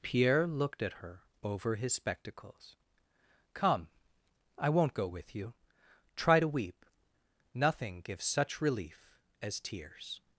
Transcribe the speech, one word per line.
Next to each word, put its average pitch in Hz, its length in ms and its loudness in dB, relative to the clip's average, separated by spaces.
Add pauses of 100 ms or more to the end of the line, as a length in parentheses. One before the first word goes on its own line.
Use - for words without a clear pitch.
Pierre 131 460 2
looked 143 340 -2
at 101 200 -4
her 90 200 -14 (220)
over 104 320 -2
his 117 180 -4
spectacles. - 840 -8 (760)
"Come, 120 360 2 (680)
I 147 120 0
won't 156 240 4
go 101 140 -2
with 87 280 -10
you. 107 180 -6 (640)
Try 165 240 6
to 160 100 4
weep, 127 380 -4 (680)
nothing 123 480 0
gives - 240 -6
such - 360 0
relief 127 500 -2 (300)
as 104 180 -6
tears." - 640 -12 (180)